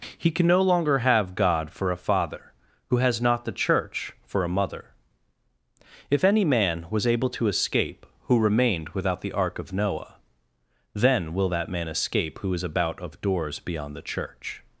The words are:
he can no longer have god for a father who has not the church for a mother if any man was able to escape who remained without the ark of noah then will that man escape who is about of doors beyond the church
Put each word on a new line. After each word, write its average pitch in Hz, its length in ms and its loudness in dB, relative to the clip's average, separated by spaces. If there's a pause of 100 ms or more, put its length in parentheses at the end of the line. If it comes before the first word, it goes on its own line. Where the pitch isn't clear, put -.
(180)
he 165 140 2
can 170 160 2
no 180 140 4
longer 170 380 2
have 110 360 2
god 85 340 2
for 92 220 -2
a 90 60 -2
father 87 560 -2 (340)
who 123 100 2
has 120 240 0
not 120 240 0
the 113 60 -4
church - 640 -2 (120)
for 95 180 0
a 87 60 -2
mother 90 440 -4 (1160)
if 143 140 2
any 208 200 4
man 95 460 2
was 107 180 0
able 120 240 2
to 117 160 0
escape 95 580 -2 (180)
who 123 160 4
remained 107 500 2
without 92 320 -2
the 101 120 -6
ark 92 260 -2
of 85 140 -8
noah 95 420 -4 (760)
then 104 400 0
will 95 160 0
that 85 200 -2
man 85 180 -4
escape 80 520 -4
who 95 140 -2
is 85 100 -2
about 85 360 -2
of 82 220 -10
doors 85 380 -2
beyond 73 360 -6
the 71 60 -10
church - 640 -10 (160)